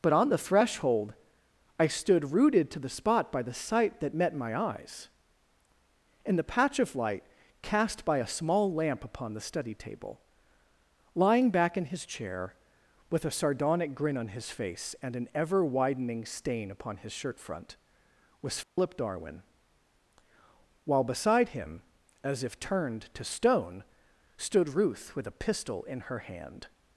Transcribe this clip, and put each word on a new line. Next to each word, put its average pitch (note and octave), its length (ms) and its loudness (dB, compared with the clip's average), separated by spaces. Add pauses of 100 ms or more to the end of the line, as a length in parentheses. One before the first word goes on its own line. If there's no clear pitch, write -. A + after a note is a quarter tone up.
But D#3+ 120 4
on G#3 160 6
the G#3 80 4
threshold C3 760 2 (680)
I E3 80 6
stood D3+ 440 2
rooted G3 400 6
to - 80 -10
the C#3 100 -8
spot G#3+ 420 0
by C3+ 100 -2
the A#2+ 120 -6
sight - 480 -2
that D3 140 -4
met E3 220 2
my A#2 220 -4
eyes! - 520 -6 (1160)
In F#3 120 2
the D#3 60 2
patch C4+ 360 2
of A3 160 2
light A2 280 0 (380)
cast - 440 0
by D3 140 4
a A#2 100 0
small F#3+ 440 2
lamp D#3 320 -2
upon A2+ 300 -8
the G#2+ 60 -6
study - 340 -6
table, - 460 -12 (960)
lying A3+ 340 6
back E3+ 280 4
in F3 80 0
his D#3+ 200 -8
chair F#2 480 -6 (560)
with E3 160 0
a C#3+ 60 0
sardonic D3 600 0
grin C#3+ 240 0
on A2+ 100 -4
his G2+ 220 -10
face - 520 -6
and B2+ 140 -6
an A#2+ 180 -4
ever E3+ 300 2
widening B2+ 640 0
stain A2+ 440 -4
upon G2 280 -8
his - 140 -12
shirt - 280 -8
front, - 360 -12 (680)
was - 180 -6
Philip - 360 -2
Darwin, F2 460 -6 (1400)
while C3+ 200 4
beside A3 460 2
him E2+ 320 -10 (420)
as C#3 200 -2
if - 160 -6
turned C#3 540 -4
to - 100 -10
stone, G2 600 0 (520)
stood D#3+ 400 2
Ruth F3 400 0
with C3 100 -6
a G2+ 60 -8
pistol - 560 -4
in B2+ 140 -8
her A#2+ 180 -8
hand! - 480 -14 (280)